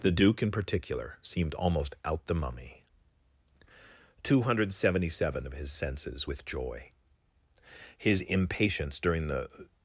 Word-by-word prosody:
The 95 - +4
Duke 100 +5 +5
in 110 - +2
particular, 105 -2 -4
seemed 85 -4 0
almost 85 -5 -1
out 80 +2 -4
THE - - -1
MUMMY. 65 -5 -7 1.4
Two 135 -2 +5
hundred 110 -5 +1
seventy 90 -3 +4
seven 65 - 0
of 65 - -11
his 70 0 -6
senses 70 -1 0
with 70 -1 -8
joy. 65 - -8 1.1
His 100 -3 +5
impatience 95 -6 0
during 80 -3 0
the 70 - -7
85 Hz, 135 wpm, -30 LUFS, 70-95 Hz, 1.4 s, Duke